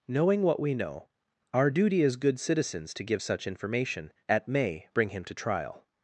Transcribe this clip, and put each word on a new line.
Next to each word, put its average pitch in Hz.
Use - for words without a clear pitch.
Knowing 175
what 175
we 147
know, 82
our 135
duty 180
as 127
good 131
citizens 120
to -
give 101
such -
information 104
at 107
may 120
bring 110
him 98
to -
trial. 82